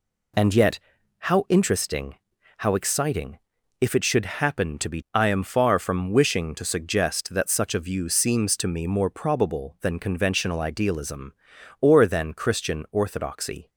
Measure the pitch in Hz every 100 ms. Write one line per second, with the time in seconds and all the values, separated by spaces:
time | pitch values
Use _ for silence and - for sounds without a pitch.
0 | _ _ _ - 104 104 104 - _ _
1 | _ _ - 185 - 185 196 95 - 73
2 | 69 - _ _ _ - 110 98 - -
3 | 147 104 69 73 _ _ _ _ 127 127
4 | - 123 98 - 147 - 85 76 82 80
5 | - 110 110 98 92 123 123 95 - 92
6 | 92 113 143 98 80 76 - 87 82 104
7 | 85 - - 92 - - 104 95 85 92
8 | 85 - 117 120 104 - 92 82 82 101
9 | 95 - 156 147 95 76 67 - 95 -
10 | 104 87 98 92 95 82 80 76 104 80
11 | 71 71 67 _ _ - - - 139 156
12 | 113 87 80 - - 107 - 78 78 104
13 | 101 - 76 - - 69 -